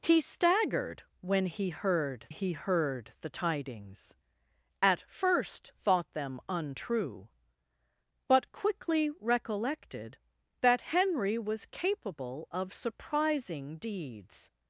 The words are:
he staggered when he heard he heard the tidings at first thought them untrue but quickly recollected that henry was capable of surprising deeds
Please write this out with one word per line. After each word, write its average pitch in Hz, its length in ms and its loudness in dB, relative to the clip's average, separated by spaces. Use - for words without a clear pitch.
he 330 180 6
staggered 311 840 2
when 190 240 2
he 190 240 -2
heard 151 580 -2
he 185 240 -4
heard 147 580 0
the 156 80 -6
tidings 123 840 -6
at 185 240 4
first - 680 0
thought 180 360 2
them 135 360 -6
untrue 147 800 -4
but 262 240 4
quickly 320 580 0
recollected 220 1080 -4
that 247 340 4
henry 277 460 2
was 214 260 -4
capable 156 880 -4
of 185 200 -2
surprising 240 1040 -2
deeds 151 760 -8